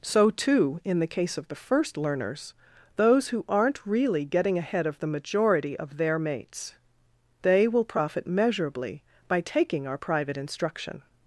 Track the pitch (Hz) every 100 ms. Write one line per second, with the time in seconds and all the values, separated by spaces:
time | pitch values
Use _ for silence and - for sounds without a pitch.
0 | - 220 214 - - 277 143 160 196 175
1 | 165 - 175 - - 147 - 277 311 151
2 | 147 143 104 147 - _ _ _ _ -
3 | 220 269 - 233 - 202 240 277 202 220
4 | 269 165 143 175 190 180 151 185 156 147
5 | 156 147 - 202 220 170 147 139 156 143
6 | 160 160 156 131 - - - _ _ _
7 | _ _ _ _ 185 190 226 233 220 -
8 | 151 - - 185 233 208 151 131 120 -
9 | _ _ _ 180 170 302 339 156 135 139
10 | - 160 143 139 143 - 160 - - -
11 | _ _